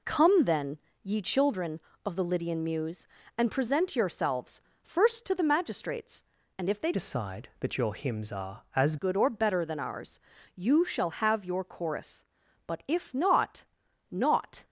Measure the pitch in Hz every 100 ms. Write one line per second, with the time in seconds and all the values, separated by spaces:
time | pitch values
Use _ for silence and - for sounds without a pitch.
0 | - - 330 392 185 156 143 151 _ _
1 | 190 214 - 269 285 190 170 156 _ _
2 | 202 170 175 175 170 165 160 160 160 180
3 | - - - - 233 - 233 285 359 254
4 | 190 - 156 127 - - _ _ _ 330
5 | 453 - - 370 311 302 349 202 175 135
6 | - - _ _ _ - 180 208 330 208
7 | - 123 101 95 - _ - - 113 104
8 | 135 110 104 101 95 104 _ - 147 156
9 | 190 190 254 220 220 185 160 156 127 107
10 | - - _ - - - 190 302 349 -
11 | 175 - 214 220 180 180 180 - 165 143
12 | - - _ _ _ _ - 165 - 339
13 | - 254 370 254 120 - - _ _ _
14 | _ 180 - 170 - - -